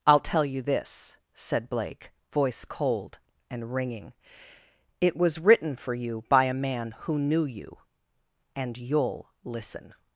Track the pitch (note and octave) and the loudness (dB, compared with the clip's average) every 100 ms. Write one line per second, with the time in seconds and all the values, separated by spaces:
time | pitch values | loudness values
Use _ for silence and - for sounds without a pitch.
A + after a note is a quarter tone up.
0 | - D3 - E3 D3 C3 B2+ C3 - - | 6 4 4 0 0 -4 -2 -2 0 -2
1 | - - _ - - B2+ A2+ A#2+ F2+ - | -2 -8 _ -4 0 0 -2 -4 -4 -8
2 | - _ _ D3 C3+ - - - C#3 A2 | -20 _ _ -2 0 -2 -6 -2 -2 -2
3 | A#2 - _ _ _ B2 A2+ B2+ C3 A2+ | -6 -18 _ _ _ -10 -6 -4 -4 -8
4 | G#2 - _ - - - _ _ _ _ | -12 -20 _ -20 -20 -20 _ _ _ _
5 | F3+ D#3+ F3 D#3+ F3 - D#3+ C3 - B2 | 0 4 0 4 6 6 4 -4 -4 -4
6 | A#2+ A2+ A2 C3+ C3 C3 C3+ B2+ A2+ - | -4 -6 4 4 6 0 -2 -2 -6 -8
7 | - D3+ C#3+ D#3+ D3 A2+ C#2+ - _ _ | -4 0 2 0 0 -6 -14 -18 _ _
8 | _ _ _ _ _ - B2+ A#2 A#2+ D3+ | _ _ _ _ _ -8 -6 -8 -2 0
9 | B2 G2 - _ - A#2 - - E2 - | 0 -4 -14 _ -10 -4 -2 -2 -8 -20
10 | _ | _